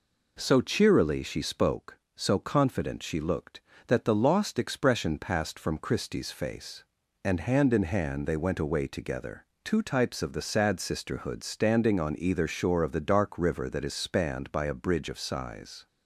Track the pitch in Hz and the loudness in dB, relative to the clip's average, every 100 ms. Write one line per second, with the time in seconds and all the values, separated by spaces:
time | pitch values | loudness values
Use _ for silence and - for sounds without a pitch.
0 | _ _ _ - - 131 - - 214 156 | _ _ _ -12 4 4 4 4 8 8
1 | 76 69 - 76 - - 87 60 - - | 6 0 -2 -4 -6 0 0 0 -8 -20
2 | _ - - 98 - 147 139 - 73 57 | _ -6 0 0 2 2 2 0 -4 -6
3 | - 80 78 69 - - _ - - 117 | -6 -4 -2 -2 -4 -20 _ -20 0 0
4 | - 104 127 190 202 - 113 - 139 117 | 2 4 4 2 0 -4 -4 2 2 2
5 | 82 76 - 87 78 - - 78 - 110 | 0 -2 -2 -2 -2 -6 -4 -4 -2 -4
6 | - 69 62 - 64 50 - - _ _ | -2 -8 -8 -8 -8 -8 -14 -18 _ _
7 | _ _ 98 90 120 135 143 117 85 104 | _ _ -2 -2 2 2 4 4 2 0
8 | 76 69 73 78 90 90 76 76 67 - | 0 -2 -2 -2 -2 -2 0 0 -2 -6
9 | - 64 62 - _ _ - 220 - 135 | -8 -8 -8 -14 _ _ -2 -2 0 0
10 | 120 - 78 73 - 110 104 90 - 76 | 0 -2 -4 -4 -2 0 2 0 -4 -6
11 | - 67 - 57 - - 110 117 113 98 | -4 -6 -6 -8 -12 0 2 4 4 2
12 | 76 - 90 87 78 - 95 87 78 80 | 0 -2 0 2 0 0 0 2 0 -2
13 | 76 101 101 - 85 71 65 73 71 - | 2 2 2 0 0 0 -4 -4 -4 -6
14 | - 101 80 65 - 76 73 65 87 82 | -2 -2 -2 -4 -6 -4 -4 -4 0 0
15 | 67 - - 67 62 53 - - - _ | -2 -8 -6 -6 -8 -12 -16 -20 -20 _